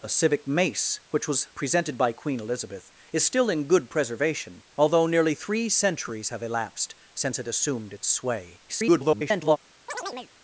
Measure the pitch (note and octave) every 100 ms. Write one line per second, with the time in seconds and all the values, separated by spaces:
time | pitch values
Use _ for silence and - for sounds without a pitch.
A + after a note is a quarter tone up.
0 | A#2 - D#3+ C#3+ - D3 F3+ G2+ - -
1 | - D3 - C3 - - C3+ F3 E3 B2
2 | B2 A2+ D3+ B2+ A2 B2 G2+ G2 - -
3 | - D#3+ - B3+ A#3+ D#3 C#3+ F3+ - D#3+
4 | B2 A#2 D#3 D3+ - F2 - - D3+ E3+
5 | E3 E3 D#3+ D3+ - A3 A#3 - G3+ E3
6 | - A2 G#2+ A2+ A2+ A#2 G#2+ - - -
7 | - - C3+ C3 A#2 A2+ - B2 G#2+ G2+
8 | - - B2+ A2+ F2 F2 - - A3 E3
9 | C3+ D3+ D3 G3 D3+ D3+ _ _ - -
10 | F#4+ B3 A3 -